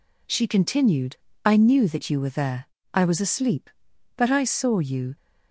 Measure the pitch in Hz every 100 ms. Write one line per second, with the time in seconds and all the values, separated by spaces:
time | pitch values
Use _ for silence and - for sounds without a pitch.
0 | _ _ - - 240 202 175 285 254 143
1 | 131 - _ - 208 214 226 269 202 151
2 | - 143 139 143 135 127 - _ _ 190
3 | 180 165 202 - 262 160 _ _ - -
4 | - - 247 277 254 - 254 214 139 131
5 | 127 139 _ _ _